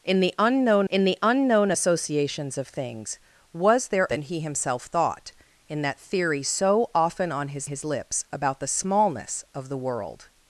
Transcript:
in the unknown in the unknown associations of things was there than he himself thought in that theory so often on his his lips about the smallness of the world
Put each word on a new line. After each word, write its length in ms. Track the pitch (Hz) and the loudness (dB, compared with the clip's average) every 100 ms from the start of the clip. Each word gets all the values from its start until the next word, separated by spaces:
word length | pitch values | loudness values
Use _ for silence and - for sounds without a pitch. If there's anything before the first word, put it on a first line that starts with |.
in 160 | - 190 | 2 2
the 140 | 180 - | 2 2
unknown 500 | 220 269 247 202 196 | 2 4 4 4 4
in 160 | 190 | 2
the 140 | 190 - | 2 2
unknown 480 | 214 262 269 214 202 | 2 2 4 4 4
associations 880 | 170 185 170 - 147 143 - 139 139 | 2 2 0 0 0 0 -4 -6 -6
of 100 | 127 | -8
things 520 | - 123 113 107 - _ _ _ | -8 -8 -10 -12 -14 _ _ _
was 360 | 165 196 247 - | 0 2 2 2
there 200 | 196 185 | 0 0
than 140 | 143 | -2
he 180 | 143 170 | -4 -6
himself 460 | 156 139 143 123 - | -4 -4 -4 -4 -2
thought 460 | 170 147 - - _ _ _ _ | 0 0 -2 -14 _ _ _ _
in 140 | 151 | -4
that 180 | 143 - | -4 -4
theory 420 | - 190 175 143 | -4 -2 0 0
so 480 | 139 - 190 208 240 | -2 0 2 2 2
often 380 | 165 165 - 180 | 2 0 0 -4
on 180 | 143 143 | -4 -6
his 200 | 143 147 | -8 -10
his 200 | 139 | -8
lips 400 | 151 131 - - - | -4 -6 -4 -8 -6
about 280 | 143 139 135 | -2 -2 -2
the 60 | 139 | -4
smallness 800 | - 190 202 208 123 - - - | -4 0 2 2 0 -8 -12 -10
of 140 | 143 131 | -14 -8
the 80 | 139 | -6
world 540 | 127 120 90 57 - _ | -4 -4 -6 -12 -20 _